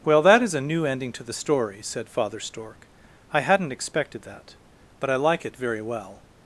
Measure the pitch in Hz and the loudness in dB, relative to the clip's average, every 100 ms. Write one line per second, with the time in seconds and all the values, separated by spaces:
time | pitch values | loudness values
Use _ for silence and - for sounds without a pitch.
0 | 160 151 165 233 240 151 143 165 151 131 | 6 6 8 8 4 -2 -2 -2 -2 -2
1 | 127 - 117 - - 143 110 98 - 123 | -6 -8 -10 -8 0 0 0 -6 -10 -10
2 | 110 - 104 107 - - 110 - - - | -6 -4 -4 -6 -12 -12 -16 -18 -20 -20
3 | - - - 151 131 190 165 120 - 160 | -20 -20 -4 -2 2 2 2 -8 -4 -4
4 | 143 117 - 101 - - - - - - | -4 -10 -16 -20 -20 -20 -20 -20 -20 -8
5 | 135 131 151 170 147 - 123 110 110 113 | -2 0 2 0 -4 -6 -6 -4 -6 -8
6 | 95 101 - - | -10 -20 -20 -20